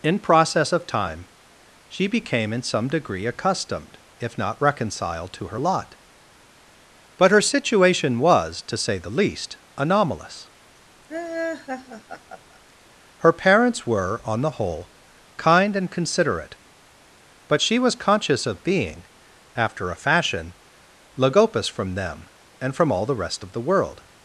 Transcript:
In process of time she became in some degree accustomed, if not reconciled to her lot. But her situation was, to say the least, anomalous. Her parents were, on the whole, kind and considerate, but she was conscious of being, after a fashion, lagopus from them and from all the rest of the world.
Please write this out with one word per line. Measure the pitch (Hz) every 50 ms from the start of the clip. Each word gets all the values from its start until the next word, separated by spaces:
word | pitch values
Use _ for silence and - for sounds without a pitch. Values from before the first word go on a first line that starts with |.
| -
In | 151 180
process | 220 - - 170 160 160 - - 170 147 -
of | 180 - -
time | - - 113 98 85 80 82 92 - _ _ _ - - _ - - - _ _
she | _ - - 185
became | 202 226 226 214 - - 120 110 107 113
in | 123 123
some | - - 110 113
degree | 139 165 160 - - 98 90 101
accustomed, | 120 123 - - 190 185 - - - 98 80 78 - - - - - - _
if | 120 117 -
not | - 104 98 110 -
reconciled | 143 143 139 - 120 104 - - 101 85 82 82 85 90 -
to | - 104
her | 85 98
lot. | 117 143 180 190 135 - - - - - - - - - _ _ - - _ _ - - - - - - _ _ - - - -
But | - 175 190
her | 208 214
situation | 202 - - 277 - - 240 196 180 185 180 - - 139 120 117
was, | 135 175 165 104 82 80 82 -
to | - - 120
say | 104 - - 104 92
the | 87 90
least, | 110 160 208 147 80 - - - - - - _ -
anomalous. | - 139 160 190 208 208 147 95 76 - - - - - - - - - - - - - _ - _ - _ 302 330 339 330 330 330 330 330 330 262 - 269 262 262 262 - 233 214 - - - - - - - - - - - - - - _ _ _ - - - - - _ _
Her | - 165 165
parents | - - 190 196 220 240 247 233 - -
were, | 120 113 98 92 92 107 - -
on | 110 110 113
the | 139 156
whole, | - - 110 90 82 76 87 - _ _ _ _ _ - _ _ _
kind | - - 165 165 180 196 214 196
and | 196 185 165
considerate, | - 180 170 - - - 170 143 98 80 73 - - - _ - - - - - _ _ _ _ _ _ _ _ _ _ _ -
but | 147 147
she | - - 220 247
was | 254 240 -
conscious | - - - 208 214 - - 143 117 -
of | 123 98 -
being, | - 165 196 180 113 80 69 85 - - _ - - - - - _ - _
after | 123 113 107 - - 95 90
a | 85
fashion, | - - 139 156 175 151 - - 87 80 87 - - - - _ - - _ - _ - _ _
lagopus | - 127 135 131 202 226 220 - 113 98 -
from | - - 101 95 90
them | 98 95 85 73 82 85 - - _ _ _ _ _
and | 131 131 131
from | - 175 147
all | 104 90 107
the | 120 143
rest | 107 87 80 - - -
of | 95 -
the | 113
world. | 117 147 190 190 113 71 - - - - - -